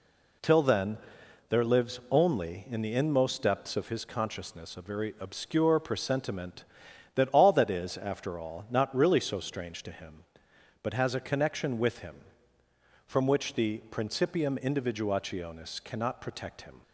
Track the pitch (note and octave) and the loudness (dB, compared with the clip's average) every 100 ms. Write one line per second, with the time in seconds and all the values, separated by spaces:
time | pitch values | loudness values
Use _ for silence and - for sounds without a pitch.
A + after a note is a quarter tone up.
0 | _ _ _ _ - D#3+ C3+ G#2 G2 A2 | _ _ _ _ 4 4 6 4 2 -4
1 | - - - - _ A2+ A#2 B2 A#2+ - | -12 -20 -20 -20 _ 2 4 4 2 -8
2 | - C#3 F3 A#2+ E2+ F#2 A#2 A2 A2 A#2+ | 2 4 4 2 -4 -8 -6 -4 0 0
3 | D#3 C#3 C3 - G#2 G2 - G#2+ - A2+ | 2 2 2 2 0 0 -2 -6 -4 -8
4 | - A#2+ A2 - F#2 E2+ E2 - F2+ G#2 | -6 -4 -4 -4 -12 -14 -14 -12 -8 -4
5 | A2 - F#2+ - - D#3+ D#3+ D#3+ D#3 A2 | -4 -6 -12 -10 -2 2 4 4 0 -6
6 | - C3 B2+ G2 F2+ - - - - - | -2 -2 -2 -6 -8 -12 -20 -20 -20 -20
7 | - - C3 C#3+ F#3+ D#3 G#2+ F2+ F2+ - | -6 0 4 8 8 6 4 0 -4 -6
8 | G2+ F#2+ G2 E2+ D#2+ E2 G#2+ B2 C3 C3 | -8 -6 -6 -8 -8 -10 -2 0 2 4
9 | D#3+ D#3 - G2 - - F2 E2 - - | 4 4 0 -6 -6 -10 -10 -10 -12 -14
10 | E2 D#2 - _ _ _ _ _ G#2+ A2 | -16 -18 -20 _ _ _ _ _ -6 0
11 | C3 A2 - C#3 D3+ - D3 A#2+ A#2 - | 0 -2 -2 0 0 0 -4 0 0 -2
12 | E2+ C#2+ - _ _ _ _ _ _ _ | -16 -16 -20 _ _ _ _ _ _ _
13 | _ C3+ C3 C#3 - - A2 A2 - - | _ 0 2 2 0 0 0 -2 -8 -6
14 | G#2+ - E3+ F3 C#3+ C3 C3 C#3+ B2 G#2+ | -4 -2 -2 0 -2 -2 -2 0 -2 -2
15 | G#2+ G2 - F#2+ E2+ E2 D#2+ - - A2+ | 0 -2 -2 -8 -8 -12 -12 -14 -10 -4
16 | A#2+ - - - F2+ - - C2 _ | -4 -4 -12 -10 -12 -12 -20 -20 _